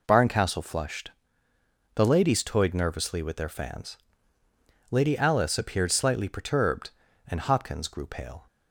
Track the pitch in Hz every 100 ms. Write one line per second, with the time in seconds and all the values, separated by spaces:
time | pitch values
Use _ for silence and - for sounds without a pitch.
0 | - 107 123 110 95 - - 82 76 -
1 | - _ _ _ _ _ _ _ _ -
2 | 110 165 190 113 - 110 95 90 87 82
3 | - 87 80 78 78 - 67 - - -
4 | _ _ _ _ _ _ _ _ _ 123
5 | 147 139 147 143 78 - - 98 90 -
6 | 135 117 101 - - 143 98 65 - _
7 | _ _ - 85 - 135 - 76 73 -
8 | 69 - 62 85 _ _ _